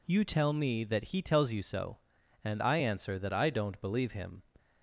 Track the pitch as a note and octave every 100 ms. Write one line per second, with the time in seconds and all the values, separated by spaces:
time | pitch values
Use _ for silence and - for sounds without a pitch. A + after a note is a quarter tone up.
0 | - F#3+ G#3 D#3 D3 D3+ C#3+ A2+ G#2+ G#2+
1 | G#2+ F#3 - D3+ C3+ G#2+ - G2 F2+ G2+
2 | _ _ _ _ G#2+ G#2+ A2 D#3+ B2+ G2
3 | - F#2+ G2 F#2+ D3+ A#2 G#2 F#2+ G2 A#2
4 | B2 G#2 F2+ F2+ _ _ _ _